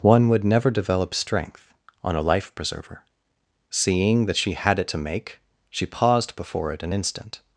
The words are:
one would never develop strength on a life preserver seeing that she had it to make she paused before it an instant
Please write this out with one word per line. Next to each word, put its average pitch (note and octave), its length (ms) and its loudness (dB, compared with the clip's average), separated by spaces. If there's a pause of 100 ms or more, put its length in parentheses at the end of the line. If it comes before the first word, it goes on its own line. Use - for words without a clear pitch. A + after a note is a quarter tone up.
one A#2 280 6
would A2 140 2
never A#2 280 2
develop F#2 420 -2
strength - 540 -6 (360)
on F2+ 120 -2
a D#2 60 0
life D#2+ 340 0
preserver - 480 -12 (680)
seeing G2+ 560 2
that G2+ 100 -2
she - 180 -2
had G2+ 260 0
it F2+ 100 -4
to F2 100 -6
make D2+ 420 -8 (300)
she - 160 -6
paused A#2+ 500 0
before D#2+ 360 -6
it D#2 100 -10
an E2+ 120 -4
instant G2 480 -6 (160)